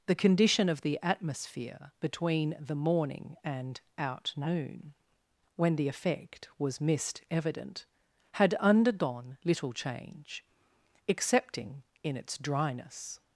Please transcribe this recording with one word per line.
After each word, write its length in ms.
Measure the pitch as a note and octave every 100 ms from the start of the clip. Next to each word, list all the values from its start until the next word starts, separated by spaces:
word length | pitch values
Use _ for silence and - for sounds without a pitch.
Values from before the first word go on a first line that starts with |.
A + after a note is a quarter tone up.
| -
The 80 |
condition 520 | F3+ G3+ F#3 G#3+ - F#3
of 140 | D3+
the 180 | D3+ D3
atmosphere 920 | F3 F#3+ E3+ - - - A#2+ - C#3+ _
between 540 | D#3 - E3+ D#3+ D3+ D#3
the 160 | D3+
morning 640 | D3 D#3 E3+ D3 - - D#3
and 360 | D#3+ C3 B2+ B2 _ -
out 360 | C#3+ B2+ -
noon, 580 | - D3 F3 C#3 - D3 - _ _ _ _ _
when 220 | - E3+ D#3
the 100 | C#3
effect 640 | - F#3 D3+ - - - _
was 220 | C#3+ B2+
mist 400 | D3 D3 - - _
evident, 540 | E3 D#3 - - - - _ _ _ _
had 200 | - G3
undergone 800 | G#3 G3 G#3+ A#3 G3 D3 A#2+ B2 C3+
little 260 | F3 E3 C3
change, 720 | A#2 C#3 A#2+ - D3 D3 - _ _ _ _ _ _ -
excepting 760 | F#3+ - A#3+ - - A2+ C#3 - _
in 140 | D#3 C3
its 200 | - -
dryness. 840 | C#3+ C#3+ D3+ B2 - - - - _